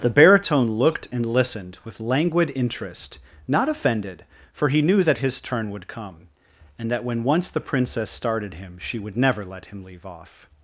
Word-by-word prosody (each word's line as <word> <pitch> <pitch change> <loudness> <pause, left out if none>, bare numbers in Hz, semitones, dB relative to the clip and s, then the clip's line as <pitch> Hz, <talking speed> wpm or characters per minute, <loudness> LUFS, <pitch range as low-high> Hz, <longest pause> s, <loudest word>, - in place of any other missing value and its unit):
The 120 - +2
baritone 145 - +6
looked 160 +6 +2
and 120 -1 -2
listened 115 -7 -1
with 115 - -14
languid 155 +7 +1
interest, 125 -3 -5 0.3
not 265 - +1
offended, 105 - -2 0.3
for 150 - 0
he 150 +2 +3
knew 185 +5 +4
that 155 -4 +3
his 135 -1 -2
turn 115 -4 -4
would 100 -3 -12
come, 100 -6 -11 0.6
and 115 0 -5
that 120 0 -2
when 120 -1 -3
once 155 +8 +1
the 155 - -3
Princess 125 -6 -2
started 110 -5 -4
him 90 +1 -15
she 115 - -5
would 105 +1 -9
never 125 -5 +2
let 95 -1 -13
him 100 -2 -14
leave 90 -1 -19
off. 85 -2 -17
120 Hz, 185 wpm, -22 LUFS, 105-140 Hz, 0.6 s, baritone